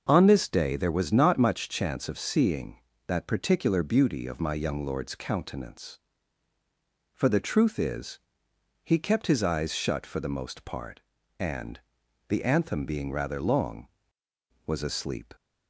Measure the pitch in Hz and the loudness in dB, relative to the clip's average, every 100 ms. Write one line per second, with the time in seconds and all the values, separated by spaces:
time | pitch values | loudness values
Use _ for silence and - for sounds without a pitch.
0 | - 156 190 208 - 95 71 71 87 82 | 6 8 10 8 4 0 0 0 0 0
1 | 78 110 160 160 117 92 - - 85 67 | 2 4 4 4 2 0 -8 -4 -4 -4
2 | - 76 - - 113 71 55 53 _ _ | -6 -8 -4 2 2 0 -6 -14 _ _
3 | - 90 - 107 - 185 113 92 78 120 | -4 -4 -2 -4 0 0 2 0 2 2
4 | 135 69 62 64 78 76 76 73 69 67 | 2 0 -8 -4 -2 -2 -2 -2 -4 -4
5 | 64 - - 101 80 71 58 - - - | -6 -10 -4 -4 -4 -10 -12 -14 -20 -20
6 | _ _ _ _ _ _ _ _ _ _ | _ _ _ _ _ _ _ _ _ _
7 | _ _ 131 101 - 214 226 - 76 58 | _ _ 2 2 2 2 2 0 -4 -4
8 | - - _ _ _ _ _ _ - 165 | -12 -18 _ _ _ _ _ _ -2 0
9 | - 214 - 131 95 80 80 - - 73 | 2 -2 2 0 2 0 -2 -2 -2 -4
10 | - 78 71 69 62 - - 65 57 - | -4 -6 -4 -6 -6 -12 -10 -10 -10 -16
11 | _ _ _ _ 87 67 57 62 _ _ | _ _ _ _ -6 -4 -10 -14 _ _
12 | _ _ _ 107 - 151 - 78 69 76 | _ _ _ -2 2 0 0 -4 -2 -4
13 | 69 69 71 69 85 135 69 55 - _ | -4 -4 -4 -2 0 0 -2 -8 -18 _
14 | _ _ _ _ _ _ - 76 71 - | _ _ _ _ _ _ -6 -4 -4 -6
15 | 80 60 - - _ _ | -6 -8 -10 -20 _ _